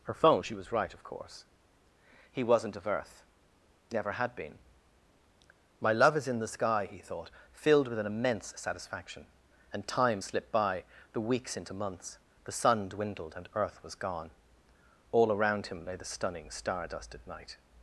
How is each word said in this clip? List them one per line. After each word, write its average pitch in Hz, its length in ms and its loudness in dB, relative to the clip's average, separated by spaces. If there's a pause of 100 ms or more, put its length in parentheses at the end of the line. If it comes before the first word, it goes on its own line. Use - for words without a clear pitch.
her - 100 -6
phone 135 300 8
She - 100 -6
was 98 180 -10
right, 104 220 0
of - 100 -20
course. - 420 -14 (840)
He 135 120 -2
wasn't 113 320 4
of 98 120 -6
earth. - 360 -4 (680)
Never 104 220 -2
had 123 220 -2
been. - 240 -12 (1200)
My 110 140 2
love 135 220 8
is 135 120 -2
in 120 120 -2
the 110 80 -2
sky, 110 420 0
he 98 100 -14
thought, 85 320 -10 (200)
filled 147 360 4
with 117 120 -4
an 104 60 -2
immense 107 500 -2
satisfaction. - 720 -8 (460)
And 104 140 -8
time 117 360 2
slipped - 300 -6
by, 98 340 0 (280)
the 120 80 -2
weeks 120 360 -2
into 95 180 -10
months; 98 440 -8 (260)
the - 80 -10
sun 110 360 2
dwindled 95 480 -6
and 87 180 -14
earth 98 280 -2
was - 120 -14
gone. 85 360 -6 (800)
All 117 220 6
around 104 340 2
him 85 180 -10
lay 92 120 -8
the 92 80 -12
stunning 85 460 -6
star 90 360 -4
dusted - 400 -12
night. - 320 -14 (240)